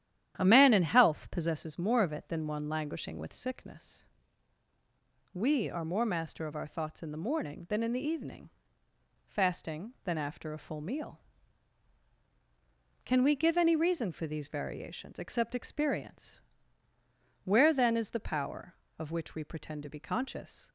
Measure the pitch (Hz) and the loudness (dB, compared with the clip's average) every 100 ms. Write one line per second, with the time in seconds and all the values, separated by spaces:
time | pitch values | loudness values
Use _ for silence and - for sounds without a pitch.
0 | _ _ _ - 185 240 277 208 160 233 | _ _ _ 2 8 10 10 6 6 6
1 | 190 151 - - 160 156 160 - 185 247 | 6 4 -6 -2 -2 -2 -6 -4 0 2
2 | 170 151 - 165 151 151 147 156 151 160 | 2 -2 -4 -4 -2 -4 -4 -4 -4 -6
3 | - 156 156 - 254 254 - 160 - - | -8 -8 -8 -6 -6 -8 -14 -14 -16 -16
4 | - _ _ _ _ _ _ _ _ _ | -20 _ _ _ _ _ _ _ _ _
5 | _ _ _ 180 240 302 160 170 160 185 | _ _ _ -2 2 2 0 -2 -2 0
6 | 233 170 165 - 156 147 151 - 156 - | 0 0 -4 -6 -6 -4 -6 -4 -6 -6
7 | 156 156 196 311 160 - 170 214 226 247 | -8 -4 -2 -2 -4 -8 -4 -2 0 -2
8 | 285 320 226 - 160 _ _ _ _ _ | -2 -4 -6 -12 -18 _ _ _ _ _
9 | _ _ _ - 185 175 - 156 214 - | _ _ _ 0 2 0 -6 -8 -10 -8
10 | - 165 147 - 156 151 - 151 151 294 | -4 -2 -2 -4 -8 -8 -8 -6 -4 -4
11 | 160 143 _ _ _ _ _ _ _ _ | -6 -12 _ _ _ _ _ _ _ _
12 | _ _ _ _ _ _ _ _ _ _ | _ _ _ _ _ _ _ _ _ _
13 | - 254 262 294 320 320 339 320 349 359 | 2 4 4 4 4 4 4 4 2 2
14 | 202 - 156 151 143 143 139 - - - | -2 -2 -4 -4 -4 -4 -4 -6 -8 -10
15 | - - 175 - 233 247 - - 294 175 | -12 -12 -4 -2 -2 -2 -4 -2 -2 -2
16 | - - - - _ _ _ _ _ _ | -6 -14 -16 -18 _ _ _ _ _ _
17 | _ _ _ _ 185 208 302 277 240 226 | _ _ _ _ 2 6 6 6 4 2
18 | 214 226 - 156 139 - 180 _ _ - | -2 -4 -2 -2 -2 -6 -12 _ _ -8
19 | 151 165 - 160 147 160 - 151 143 147 | -4 -4 -4 -8 -8 -10 -8 -8 -8 -12
20 | - 196 269 143 - - - | -4 -2 -2 -8 -10 -14 -12